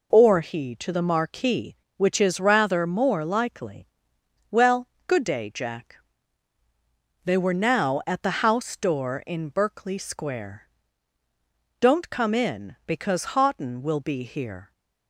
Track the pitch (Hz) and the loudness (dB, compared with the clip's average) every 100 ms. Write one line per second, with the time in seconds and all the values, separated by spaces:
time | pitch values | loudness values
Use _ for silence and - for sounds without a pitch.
0 | _ 214 233 185 - 165 131 117 - 175 | _ 8 8 6 0 -6 -8 -8 -4 -2
1 | 175 165 160 - 254 165 104 - _ _ | 0 0 -2 -2 -2 -2 -6 -16 _ _
2 | 190 - 196 175 190 214 214 175 170 185 | 0 2 0 2 2 4 2 0 -2 0
3 | 269 185 156 208 240 - 110 101 - _ | 0 0 -2 -2 -4 -8 -14 -14 -20 _
4 | _ _ _ _ _ 214 247 247 247 _ | _ _ _ _ _ 4 4 4 -4 _
5 | - 359 214 131 107 - 120 117 _ - | 0 0 2 -4 -6 -8 -8 -8 _ -20
6 | _ _ _ _ _ _ _ _ _ _ | _ _ _ _ _ _ _ _ _ _
7 | _ _ - 185 180 180 220 247 143 135 | _ _ -2 0 2 0 2 2 2 -2
8 | - 185 196 - 226 233 - - 196 147 | -2 -4 -2 0 2 0 -4 -4 -2 0
9 | 127 135 - 165 156 190 208 - 196 190 | -4 -6 -8 -8 -4 -2 -2 -4 -10 -8
10 | - - 151 123 101 101 _ _ _ _ | -10 -8 -8 -6 -10 -14 _ _ _ _
11 | _ _ _ _ _ _ _ _ 240 320 | _ _ _ _ _ _ _ _ 4 4
12 | - - 220 226 226 104 101 - - 160 | -2 -4 -2 0 -2 -6 -12 -16 -8 -6
13 | - 180 - - 277 - 135 123 143 151 | -4 -4 -2 0 0 0 -8 -6 -4 -4
14 | 143 135 120 156 120 92 95 _ _ _ | -4 -6 -8 -8 -8 -10 -16 _ _ _